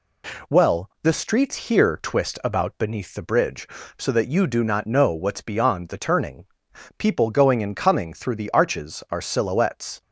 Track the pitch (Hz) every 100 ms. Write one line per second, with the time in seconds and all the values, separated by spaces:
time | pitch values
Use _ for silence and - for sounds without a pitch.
0 | _ _ - - - 156 143 85 90 _
1 | 160 156 - 226 269 - - 226 104 76
2 | - 110 85 - 120 98 90 _ 104 110
3 | 92 - 87 120 78 65 - - - -
4 | - 117 113 170 165 117 110 104 104 127
5 | 123 82 95 - - 104 123 92 87 -
6 | - 175 85 65 - _ _ - - _
7 | 214 190 113 110 139 123 104 101 185 156
8 | 85 - - 107 104 143 170 85 76 -
9 | - 87 - 131 98 98 113 - - -
10 | _